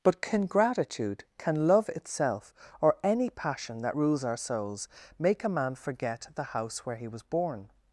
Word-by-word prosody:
But 185 -1 +5
can 210 -3 +1
gratitude, 195 - +2
can 155 -1 +1
love 210 +4 +7
itself, - - -2 0.3
or 155 -1 +6
any 230 +6 +3
passion 135 - -5
that 120 +3 -2
rules 150 -1 +2
our 120 -1 -1
souls, 105 -3 -4 0.3
make 185 +5 +3
a 225 - +1
man 135 -8 0
forget 125 -3 -5
the 150 -3 -6
house 110 0 -4
where 120 -2 -5
he 115 0 -9
was 115 0 -12
born? 155 - -2
145 Hz, 175 wpm, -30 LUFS, 115-185 Hz, 0.3 s, love